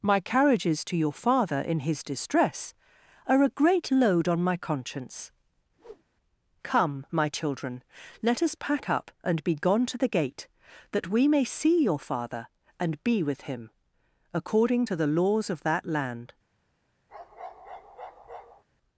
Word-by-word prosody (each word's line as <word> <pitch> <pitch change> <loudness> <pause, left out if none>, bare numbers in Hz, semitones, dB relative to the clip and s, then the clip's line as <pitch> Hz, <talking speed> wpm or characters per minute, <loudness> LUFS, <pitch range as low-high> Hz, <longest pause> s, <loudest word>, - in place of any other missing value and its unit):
My 200 -1 +4
carriages 225 - +3
to 175 - -3
your 155 -2 0
father 230 - +1
in 165 -2 -2
his 150 0 -2
distress 220 - 0 0.5
are 265 +1 +5
a 275 - +4
great 330 +3 +2
load 210 -11 +4
on 170 -1 +2
my 180 0 +1
conscience. 140 -5 -6 1.3
Come, 155 - 0
my 155 -3 +1
children, 130 -5 -5 0.4
let 240 +8 +1
us 315 -2 +2
pack 290 -3 -3
up - - -1
and 165 -3 -1
be 170 -3 0
gone 200 +11 +2
to 250 - -5
the 260 - +1
gate, 160 - -2 0.4
that - - -2
we 235 +8 +3
may 295 -2 +4
see 315 +7 +3
your 160 - +2
father 120 -3 -6 0.3
and 160 -4 -3
be 230 -7 +2
with 145 -2 -4
him, 120 -5 -9 0.6
according 225 +8 +2
to 200 -5 -3
the 160 -3 0
laws 195 +8 +1
of 165 -6 -6
that 160 +2 0
land." 125 -7 -5
175 Hz, 140 wpm, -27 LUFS, 150-245 Hz, 1.3 s, are